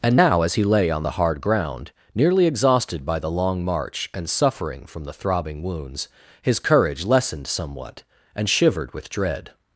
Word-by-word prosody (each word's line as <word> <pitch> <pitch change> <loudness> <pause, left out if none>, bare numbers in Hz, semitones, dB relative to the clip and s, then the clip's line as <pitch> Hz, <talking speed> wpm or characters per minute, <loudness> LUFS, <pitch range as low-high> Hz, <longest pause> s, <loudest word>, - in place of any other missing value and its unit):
And 120 +1 +4
now 85 -9 +6
as 85 +1 0
he 105 - +2
lay 100 -4 +3
on 75 -1 -3
the 75 - -2
hard 80 -5 0
ground, 90 - -2 0.2
nearly 175 - +4
exhausted 125 - +2
by 80 +2 -2
the 80 +1 -5
long 90 +1 -1
march 90 -3 -3
and 85 - -7
suffering - - 0
from 80 -3 -12
the 75 - -10
throbbing 85 -5 -4
wounds, 75 -7 -6 0.3
his - - +1
courage 85 - +3
lessened 125 - +1
somewhat, 70 -6 -6 0.3
and 105 0 -3
shivered - - +3
with - - -11
dread. - - -4
90 Hz, 180 wpm, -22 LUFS, 80-105 Hz, 0.3 s, now